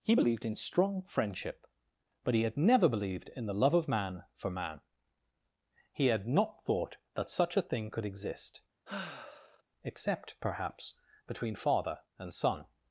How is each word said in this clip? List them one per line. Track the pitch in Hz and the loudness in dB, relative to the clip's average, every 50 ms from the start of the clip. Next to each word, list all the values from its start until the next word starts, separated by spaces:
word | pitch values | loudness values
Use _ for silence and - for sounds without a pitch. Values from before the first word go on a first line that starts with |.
| _ | _
He | - | 4
believed | 233 226 - 120 117 110 - | 4 6 6 4 2 2 -2
in | 113 104 | -4 -4
strong | - - - - - 190 202 202 190 185 | -2 -4 0 2 2 2 2 0 -6 -8
friendship, | - - 139 113 104 95 - - 85 - _ - _ _ _ _ _ _ _ _ _ _ _ _ | -2 -2 0 0 0 -2 -4 -6 -8 -8 _ -16 _ _ _ _ _ _ _ _ _ _ _ _
but | 120 120 | 2 2
he | 113 | 2
had | 113 113 - | 2 2 0
never | 147 151 208 254 240 190 147 | 2 4 6 6 6 4 4
believed | 117 104 101 95 92 90 - - - | 4 2 0 -2 -2 -4 -8 -10 -8
in | 135 117 | -6 -4
the | 104 98 | -2 0
love | 101 120 143 156 | 2 4 4 4
of | 175 156 139 | 2 2 2
man | 127 107 98 95 92 87 - _ | -2 0 -2 -4 -6 -8 -12 _
for | _ - - 95 | _ -6 -6 -4
man. | 92 90 87 82 78 78 _ _ _ _ _ _ _ _ _ _ _ _ _ _ _ _ _ _ _ _ _ _ | -4 -4 -6 -6 -8 -12 _ _ _ _ _ _ _ _ _ _ _ _ _ _ _ _ _ _ _ _ _ _
He | _ - 139 | _ 2 2
had | 123 113 104 98 | 4 4 2 0
not | 113 135 180 220 - - - _ | 2 2 2 2 2 -4 -8 _
thought | - 110 90 85 - - _ _ _ _ | 0 0 0 0 -4 -8 _ _ _ _
that | - 98 - | -6 -4 -2
such | - - 175 - - | 2 0 0 2 2
a | - | -2
thing | - - - 117 107 107 | 0 0 -4 -4 -4 -4
could | - 117 104 | -4 -4 -4
exist, | 104 95 95 101 95 - - - - - - _ _ _ _ _ - 202 202 185 170 - - - - - - - - _ _ _ _ _ _ - | -2 -4 -4 -4 -4 -2 -2 -4 -4 -6 -12 _ _ _ _ _ -10 -8 -8 -8 -8 -12 -14 -16 -16 -18 -20 -20 -20 _ _ _ _ _ _ -10
except, | - - - - 202 185 - - - - _ | -6 -2 0 0 0 0 -2 -6 -18 -14 _
perhaps, | - 104 87 - 92 80 - - - - - _ _ _ _ _ _ | -4 -4 -2 -2 -6 -6 -6 -6 -10 -10 -10 _ _ _ _ _ _
between | - - - 123 113 107 | -12 -8 -6 -4 -4 -4
father | - - 143 135 101 87 87 76 - _ _ _ | -2 0 2 2 2 0 -2 -6 -6 _ _ _
and | - 95 90 - | -12 -10 -6 -4
son. | - - 131 120 76 - _ _ _ _ _ | 0 0 0 0 -2 -8 _ _ _ _ _